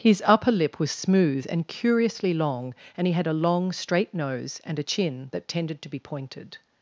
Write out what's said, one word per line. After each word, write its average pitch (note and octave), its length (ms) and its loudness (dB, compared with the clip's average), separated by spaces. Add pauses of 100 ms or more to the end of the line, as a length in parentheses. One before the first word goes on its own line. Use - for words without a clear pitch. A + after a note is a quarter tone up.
His G#3+ 240 6
upper A3 260 6
lip E3+ 280 0
was D#3 100 0
smooth D#3+ 580 2
and E3 200 -2
curiously A#3 680 0
long, C3 400 -2 (240)
and F3 80 0
he F3+ 80 2
had F3 140 0
a D#3+ 60 0
long, F3 380 2
straight - 440 -2
nose C3+ 480 -4
and D3+ 160 -6
a D3 40 -6
chin C#3 500 -4
that - 160 -8
tended E3 340 -6
to D#3+ 60 -16
be C#3 100 -8
pointed. C3+ 600 -12 (240)